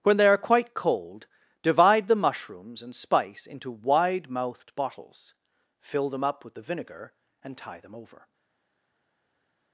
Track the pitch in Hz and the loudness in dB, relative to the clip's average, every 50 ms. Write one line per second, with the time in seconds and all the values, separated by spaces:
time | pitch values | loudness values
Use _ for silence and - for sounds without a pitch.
0 | _ 202 208 202 208 202 202 196 202 - 233 240 233 - _ - - 170 127 98 | _ 4 4 6 6 6 6 4 4 2 2 2 2 -2 _ -2 0 0 0 0
1 | 85 85 92 107 - _ _ _ _ _ _ _ - 160 151 156 170 196 214 220 | -4 -12 -16 -18 -20 _ _ _ _ _ _ _ 0 2 6 8 8 8 6 4
2 | 202 190 226 208 180 143 127 - - - 101 90 95 113 120 110 117 123 123 - | 4 2 0 2 2 0 -2 -2 -14 -14 -16 -16 -16 -16 -16 -16 -14 -14 -12 -14
3 | - _ - 143 107 95 104 - - - 147 131 - 131 120 107 107 131 139 160 | -4 _ 0 0 0 -2 -12 -16 -16 -16 -16 -12 -12 -12 -12 -8 0 2 2 2
4 | 175 180 185 185 156 135 127 127 127 123 120 - - - _ - 139 123 - - | 2 0 -2 -6 -8 -8 -8 -6 -6 -6 -8 -12 -20 -14 _ -6 -6 -6 -6 -14
5 | - - _ - - - _ _ _ _ _ _ _ _ _ _ _ - - 143 | -20 -20 _ -20 -20 -20 _ _ _ _ _ _ _ _ _ _ _ -6 -4 -4
6 | 139 139 131 131 139 139 143 _ - 117 _ 113 110 - 175 160 123 - 82 85 | -4 -4 -4 -4 -4 -4 -4 _ -16 -18 _ -18 -10 -10 -8 -8 -8 -14 -16 -18
7 | 110 127 _ _ _ _ _ _ _ 139 131 - - - 90 82 - 95 104 117 | -18 -18 _ _ _ _ _ _ _ -16 -16 -14 -14 -16 -16 -16 -18 -18 -18 -18
8 | 113 - - - - _ _ _ _ _ _ _ _ _ _ _ _ _ _ _ | -18 -20 -20 -20 -20 _ _ _ _ _ _ _ _ _ _ _ _ _ _ _
9 | _ _ _ _ _ _ _ _ _ _ _ _ _ _ | _ _ _ _ _ _ _ _ _ _ _ _ _ _